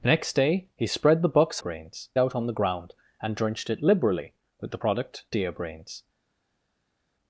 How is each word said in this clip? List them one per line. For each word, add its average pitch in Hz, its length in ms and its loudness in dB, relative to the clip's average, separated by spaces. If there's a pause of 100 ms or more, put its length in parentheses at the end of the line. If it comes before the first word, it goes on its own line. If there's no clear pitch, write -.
Next 139 300 2
day 160 420 2
he 113 120 -2
spread 160 340 4
the 170 80 2
buck's 151 320 2
brains 82 600 -12
out 127 160 2
on 117 120 -2
the 113 60 -4
ground 92 400 -2 (280)
and 110 140 -4
drenched 107 360 -2
it 107 120 -4
liberally 127 500 2 (280)
with 117 100 -8
the - 80 -8
product 110 560 -4
deer 95 200 -2
brains. 80 520 -10 (1300)